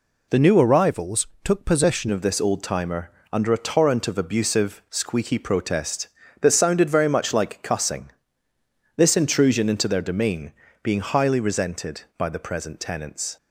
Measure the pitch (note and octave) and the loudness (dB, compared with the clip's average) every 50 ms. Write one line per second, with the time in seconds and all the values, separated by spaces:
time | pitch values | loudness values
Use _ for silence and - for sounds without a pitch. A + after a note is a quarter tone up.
0 | _ _ _ _ _ _ - B2+ C#3 F3 A3 F#3 C3 A2+ C3 D#3+ G3 E3+ - - | _ _ _ _ _ _ 2 6 6 6 8 6 6 6 6 4 4 2 0 -2
1 | E2+ F2 G#2+ - - - - _ _ - G3+ - _ - F3 C#3+ D#3 F3 - - | -8 -6 -4 -6 -6 -6 -12 _ _ -2 -2 -2 _ -2 0 2 2 0 0 0
2 | - A2+ G#2 F#2+ F2 G2 F#2+ - - G2+ G2 F#2 - - G2+ F2+ F2 F2 F2 E2+ | -2 -2 -4 0 0 -2 0 0 0 0 0 -2 -4 -4 -4 -4 -2 -4 -6 -6
3 | E2+ - _ _ _ _ - A2 G#2+ A2+ A2+ A2 - - - E3 D#3+ D3 B2+ A#2 | -8 -10 _ _ _ _ -4 -2 0 0 0 0 -2 -2 2 2 4 4 2 0
4 | - A#2 F#2 G2 F2+ E2+ G2 A2+ G#2+ - - A2+ G#2 G2+ - - _ _ - - | -2 -4 -4 -6 -6 -2 -2 -2 -2 0 0 0 0 0 -4 -14 _ _ -8 -8
5 | - - - A#2+ A2 - - A2 - - G#2 F2+ - - F2+ D#2 D2+ - - - | -6 -4 -4 -4 -2 -2 -4 -6 -2 -2 -2 -2 0 -2 -4 -4 -4 -6 -10 -10
6 | - _ _ _ - - _ _ - D3 C#3 - F3+ E3+ F3 F3 F3 D3+ D#3 D#3 | -12 _ _ _ -20 -20 _ _ 2 4 4 4 2 2 2 2 2 2 2 2
7 | D3+ D3 C#3+ A#2+ - - - A2+ G2+ F#2+ - _ - - A#2 - - - D#2 C2 | 2 2 0 0 -2 0 0 0 0 -2 -6 _ -4 -4 -2 -2 -2 -6 -6 -8
8 | C2+ C#2+ _ _ _ _ _ _ _ _ _ _ _ _ _ _ _ _ _ - | -12 -18 _ _ _ _ _ _ _ _ _ _ _ _ _ _ _ _ _ 2
9 | E3+ D#3+ - F#3 D#3 C#3+ - - C#3+ C3+ A2+ A#2 G#2+ G#2+ G#2+ G#2 - G#2+ G2+ F#2 | 2 2 4 0 0 0 2 4 4 4 4 2 0 0 0 0 0 0 0 -2
10 | E2+ F#2 F2 G2 A2+ A2 F2+ D#2+ D2 D2 _ _ _ _ _ _ _ - G#2 G2+ | -2 -2 -2 -2 -2 -2 -2 -4 -10 -14 _ _ _ _ _ _ _ -2 -2 -2
11 | G2+ - - C#3 C#3 C3+ C3+ B2+ A2 G#2 G2 - F#2+ F2 E2+ - - E2 D2+ - | -4 -2 0 0 2 2 0 0 0 -2 -2 -2 -4 -4 -6 -8 -10 -10 -10 -12
12 | - _ _ _ F#2 E2 D#2+ E2 - - F2+ E2 - D#2+ D2+ - - - F2 D#2 | -18 _ _ _ -6 -4 -4 -8 -8 -8 -8 -8 -8 -10 -14 -12 -10 -10 -8 -8
13 | D#2 C#2+ - - - - - _ _ _ | -10 -12 -10 -10 -10 -10 -10 _ _ _